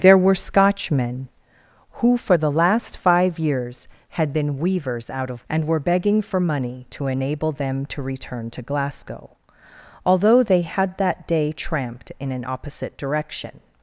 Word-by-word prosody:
There 190 +1 +10
were 190 +1 +5
Scotchmen, 145 -11 +1 0.6
who 245 +1 +3
for 195 -6 +3
the 155 -2 +1
last 175 +10 +2
five 180 -1 +3
years 130 -6 -3 0.2
had 155 -4 -1
been 145 -2 -1
weavers 140 -8 -2
out 130 -1 -4
of 125 -1 -10
and 155 0 -1
were 160 0 +2
begging 180 +7 +2
for 190 -2 -2
money 130 -7 -2
to 140 - -6
enable 140 +4 -1
them 135 -1 -3
to 145 - -7
return 130 -3 -7
to 125 - -9
Glasgow, 140 +2 -5 0.7
although 210 +7 +6
they 185 -6 +3
had 190 +2 -2
that 185 -4 -1
day 155 -2 +1
tramped 130 -7 -5
in 135 -1 -5
an 125 -1 -5
opposite 130 +3 -6
direction. 150 +2 -4
150 Hz, 155 wpm, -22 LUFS, 130-180 Hz, 0.7 s, There